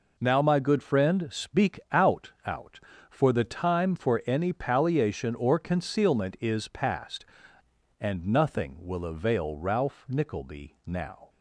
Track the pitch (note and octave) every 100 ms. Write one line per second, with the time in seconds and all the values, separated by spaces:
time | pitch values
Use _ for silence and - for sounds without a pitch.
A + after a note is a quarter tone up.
0 | _ _ B2 C3 D3+ D3 C3+ C#3+ - C#3
1 | D3 F#3+ D#3+ - - D#3+ G3+ - _ D#3
2 | F3+ F2 - _ - F2 - - - -
3 | _ - C3 A#2+ A2+ - F3 E3+ F#3+ F3
4 | C3+ A#2 - C#3 F3 E3+ - B2+ E3 D#3+
5 | G#2+ G2+ A#2+ A#2+ B2 E3 - F3+ - -
6 | G3+ B2 F#2+ - A#2 A2 - - C3 G2
7 | - - - - - _ _ _ _ _
8 | G#2+ F#2 F2 B2 D#3 - D2+ C#2+ F2 F2+
9 | E2+ D#2+ A2 A2+ D#2 D2+ F2 A2+ C#3 -
10 | - C3 D3+ E2 C2+ D2 C#2+ _ - F2
11 | D2+ F#2+ - _